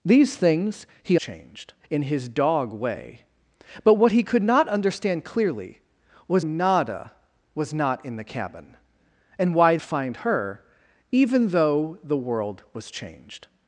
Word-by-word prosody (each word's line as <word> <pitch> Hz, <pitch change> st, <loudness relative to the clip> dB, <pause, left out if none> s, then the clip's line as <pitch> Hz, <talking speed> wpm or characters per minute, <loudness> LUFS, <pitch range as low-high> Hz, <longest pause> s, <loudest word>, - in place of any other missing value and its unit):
These 265 Hz, +8 st, +6 dB
things 180 Hz, -, 0 dB, 0.2 s
he 180 Hz, -4 st, +3 dB
changed, -, -, -11 dB, 0.2 s
in 150 Hz, -2 st, -1 dB
his 140 Hz, -3 st, -4 dB
dog 140 Hz, -2 st, 0 dB
way. 110 Hz, -, -7 dB, 0.6 s
But 215 Hz, -1 st, +8 dB
what 230 Hz, +1 st, +4 dB
he 235 Hz, +1 st, +5 dB
could 240 Hz, -2 st, +1 dB
not 255 Hz, +9 st, +4 dB
understand 195 Hz, -5 st, -2 dB
clearly 185 Hz, -, -4 dB, 0.5 s
was 180 Hz, -2 st, +1 dB
Nada 170 Hz, +1 st, -1 dB, 0.4 s
was 155 Hz, -1 st, -5 dB
not 140 Hz, -4 st, -2 dB
in 120 Hz, -4 st, -9 dB
the 110 Hz, -, -10 dB
cabin, -, -, -11 dB, 0.6 s
and 180 Hz, -2 st, +1 dB
why 165 Hz, -1 st, +6 dB
find 135 Hz, -7 st, -5 dB
her, 105 Hz, -, -3 dB, 0.5 s
even 255 Hz, -3 st, +3 dB
though 155 Hz, 0 st, +1 dB
the 150 Hz, -1 st, -2 dB
world 110 Hz, -6 st, -5 dB
was -, -, -13 dB
changed. -, -, -14 dB
165 Hz, 140 wpm, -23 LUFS, 140-205 Hz, 0.6 s, But